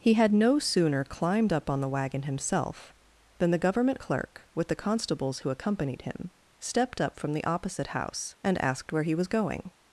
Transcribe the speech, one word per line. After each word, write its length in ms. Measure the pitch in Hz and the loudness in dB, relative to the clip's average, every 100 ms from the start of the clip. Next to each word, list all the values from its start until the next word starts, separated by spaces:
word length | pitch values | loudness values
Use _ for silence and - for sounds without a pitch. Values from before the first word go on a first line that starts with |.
He 120 | 233 | 6
had 180 | 220 220 | 6 6
no 240 | 208 233 294 | 6 6 4
sooner 460 | - 190 165 139 | 2 4 4 2
climbed 500 | 139 - 165 208 214 | -2 -2 0 2 2
up 160 | 160 - | 2 0
on 100 | 139 | -2
the 80 | 135 | -2
wagon 360 | 139 135 - | -2 -2 -4
himself 720 | 143 139 - 185 - - - - _ _ _ _ | -4 -4 0 0 0 -6 -16 -20 _ _ _ _
than 140 | 175 | 2
the 80 | 170 | 4
government 420 | 180 214 254 269 | 2 4 2 0
clerk, 440 | - 135 - - - | -2 -2 -2 -12 -8
with 140 | - 170 | -6 -2
the 80 | 156 | -2
constables 640 | 202 226 - 151 135 131 | -2 -2 -2 -2 -2 -2
who 100 | 143 | -4
accompanied 540 | 131 208 202 139 - | -4 -4 -2 -4 -6
him, 280 | - - - _ _ _ | -10 -10 -12 _ _ _
stepped 400 | - 233 254 - | -4 -2 -2 -2
up 180 | 147 - | -4 -4
from 140 | 147 | -4
the 100 | 151 | -2
opposite 460 | - 170 190 - 143 | -2 -4 -4 -6 -6
house 480 | - - - - - | -6 -6 -8 -12 -4
and 160 | 196 185 | -2 0
asked 340 | 135 131 - | 0 -2 -4
where 100 | 156 | -2
he 100 | 156 | 0
was 140 | 160 185 | -2 0
going. 460 | 220 185 - - _ _ | 0 0 -4 -10 _ _